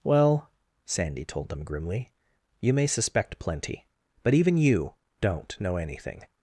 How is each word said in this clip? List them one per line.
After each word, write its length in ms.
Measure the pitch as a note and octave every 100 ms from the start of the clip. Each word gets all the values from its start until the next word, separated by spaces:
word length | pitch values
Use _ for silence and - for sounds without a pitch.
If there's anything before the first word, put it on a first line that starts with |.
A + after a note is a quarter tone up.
"Well," 460 | - D3 D3 D3+ - _ _ _
Sandy 400 | - - E2 C2+
told 240 | C#2 D2 D2+
them 140 | D2
grimly, 480 | D2 D2+ E2 G#2+ B2 _ _ _ _ _
"you 140 | A#2+
may 140 | C3+ C#3+
suspect 520 | - - G#2+ - -
plenty. 460 | - D#2+ - - _ _ _ _
But 100 | A#2+
even 240 | C#3+ F3 E3+
you 360 | D3 G#2 C#2 _ _ _
don't 340 | G2+ D#2+ - -
know 160 | G2 F2+
anything." 480 | D#2+ - - - - _